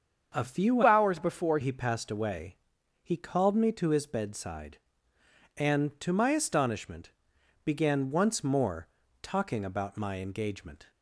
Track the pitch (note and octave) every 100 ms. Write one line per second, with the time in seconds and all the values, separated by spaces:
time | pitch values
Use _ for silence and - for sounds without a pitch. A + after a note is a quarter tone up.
0 | _ _ _ C#3+ B2 - G#3 B3 A3+ G#3+
1 | G#3 E3 E3+ - E3+ D#3 C3+ C3 B2 A#2
2 | - G#2+ G#2+ F2 F2 - _ _ _ _
3 | _ E3+ - F3+ G3 G#3+ A3+ A3+ E3 D3+
4 | C#3+ A#2 G#2 G2+ F#2+ D#2+ D2 - _ _
5 | _ _ _ _ _ - D3 D3 C#3+ -
6 | - F#3 B3 D4+ - D#3+ B2+ G#2 - E2
7 | - _ _ _ _ _ - C#3+ D3+ C#3+
8 | C3+ D3+ G#3+ - C#3 C3+ A#2 E2 - _
9 | _ _ - F#3+ G3 A#2 G2 G2 G2 -
10 | G2+ F#2+ F#2+ F#2+ G#2+ G2 E2 C#2+ - _